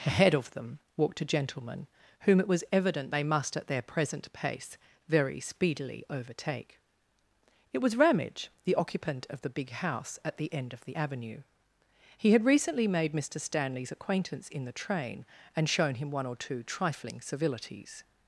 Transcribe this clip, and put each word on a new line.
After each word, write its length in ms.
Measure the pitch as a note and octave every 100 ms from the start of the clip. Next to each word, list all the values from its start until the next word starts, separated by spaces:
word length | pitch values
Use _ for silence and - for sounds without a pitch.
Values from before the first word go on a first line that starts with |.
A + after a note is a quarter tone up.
Ahead 300 | D3 - G3
of 160 | D3 A#2+
them 280 | - A#2 C#3 _ -
walked 240 | D3+ -
a 40 |
gentleman 640 | D3 D3+ C3+ - A#2+ - - _ - _
whom 180 | - F#3+
it 80 | F#3
was 160 | F3 -
evident 400 | F#3+ F#3 D3+ C3+
they 120 | D3
must 320 | D3 D#3 -
at 120 | D3+ -
their 160 | C3+
present 480 | - - D3 - -
pace 440 | - - A#2 - - _ _ -
very 320 | D#3 C3+ C#3+
speedily 640 | - - F3+ C#3+ C3+ A2+ -
overtake. 720 | C#3 A#2+ - - B2 - - _ _ _ _ _ _ _ _ _
It 60 | C4
was 160 | B3+
Ramage, 540 | A#3 D#4 G#3+ A#2+ - - _
the 100 | -
occupant 520 | F3+ E3+ F3+ - C3 -
of 120 | A#2
the 80 | C3+
big 200 | D3 B2+
house 500 | A2+ F3+ B2 C#3 -
at 120 | D#3+ -
the 140 | D3+
end 220 | D3 B2+
of 120 | B2
the 120 | -
Avenue. 480 | D#3+ D3 C3 A2+ A2 - _ _ _ _ _ - -
He 140 | A3
had 140 | A3+
recently 420 | A#3 C#4+ E4+ A#3+ A3
made 260 | F3 D#3+
Mister 260 | D3+ - D3+
Stanley's 520 | - D#3 C3+ B2+ B2+
acquaintance 560 | - - F#3+ F3 C3 -
in 180 | C#3+
the 80 | B2+
train 520 | - - F#3+ B2 G#2 B2 - -
and 140 | - D#3+
shown 260 | - D3+
him 160 | A#2+ D3
one 160 | C#3+ C3
or 100 | B2
two 260 | - B2+
trifling 560 | A2+ - F3+ - A#2 A#2+
civilities. 840 | - C#3 D#3 A#2+ - G2+ - - - _